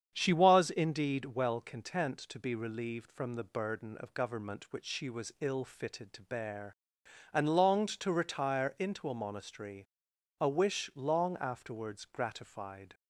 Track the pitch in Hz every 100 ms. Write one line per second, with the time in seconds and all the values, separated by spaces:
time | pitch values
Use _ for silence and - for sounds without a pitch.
0 | _ - - 165 185 185 165 - 160 147
1 | 143 139 143 127 123 117 - 120 - 180
2 | 147 127 - 117 127 113 113 110 117 117
3 | - - 127 117 104 120 107 110 110 107
4 | - - 120 120 104 101 - 123 - -
5 | 135 117 110 - 143 135 127 - 117 -
6 | 101 - 98 120 110 104 101 - _ _
7 | - - - 147 151 165 190 202 214 -
8 | 196 170 160 - 139 135 135 - 190 196
9 | 147 117 104 101 - - 104 98 101 _
10 | _ _ _ _ 147 143 202 - - -
11 | 135 165 180 175 135 120 - 113 110 104
12 | - - 117 - - - 98 98 95 -